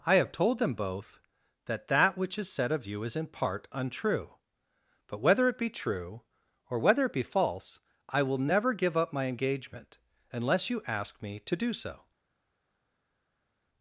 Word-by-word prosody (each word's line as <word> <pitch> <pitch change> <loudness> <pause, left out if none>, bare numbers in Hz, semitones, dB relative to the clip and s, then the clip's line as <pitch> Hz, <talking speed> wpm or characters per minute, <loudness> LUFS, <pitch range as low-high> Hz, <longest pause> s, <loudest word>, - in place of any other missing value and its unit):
I 185 +3 +7
have 185 - +5
told 225 +9 +2
them 195 - +1
both 100 -3 -6 0.4
that - - -5
that 190 0 +6
which 185 +2 -3
is 195 -3 -2
said 125 - 0
of 150 -9 -2
you 105 +1 -6
is 115 0 -4
in 160 0 -3
part 100 -6 -4
untrue; 130 - -3 0.7
but - - -10
whether 255 0 +6
it 250 - 0
be 230 -1 0
true 95 - -5 0.5
or 120 - -1
whether 230 - +5
it 255 - -3
be 130 - 0
false, - - -1 0.3
I 140 +2 +3
will 135 0 -1
never 200 - +3
give 180 -5 0
up 165 -2 +1
my 135 -2 -1
engagement 135 +1 -4 0.3
unless 130 +10 +2
you 240 -3 -3
ask 105 +1 -4
me 105 -1 -9
to 175 - -2
do 235 +4 -1
so. - - -8
140 Hz, 175 wpm, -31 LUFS, 120-190 Hz, 0.7 s, I